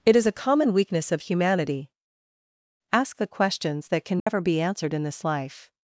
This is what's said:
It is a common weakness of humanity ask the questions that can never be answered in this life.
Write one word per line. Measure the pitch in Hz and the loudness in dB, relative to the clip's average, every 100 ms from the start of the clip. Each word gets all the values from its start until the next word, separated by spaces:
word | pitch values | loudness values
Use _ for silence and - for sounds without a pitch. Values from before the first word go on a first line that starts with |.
It | - | 6
is | 233 | 4
a | 220 | 4
common | - 262 285 311 | 0 0 2 4
weakness | 190 196 170 - | 2 0 -2 0
of | 160 | -4
humanity | - 175 175 185 147 139 139 _ _ _ _ _ _ _ _ _ _ | -2 0 2 0 -2 -4 -8 _ _ _ _ _ _ _ _ _ _
ask | 226 269 - | 0 0 -4
the | 202 | -8
questions | - 196 - 160 147 - | 0 -2 0 -4 -4 -2
that | 165 | -4
can | - 180 | 0 -2
never | 214 208 | 0 -2
be | 180 160 | 0 0
answered | 170 196 156 | 0 -2 -4
in | 151 | -4
this | 151 - | -4 -4
life. | 160 151 135 - - _ _ | -4 -4 -6 -14 -20 _ _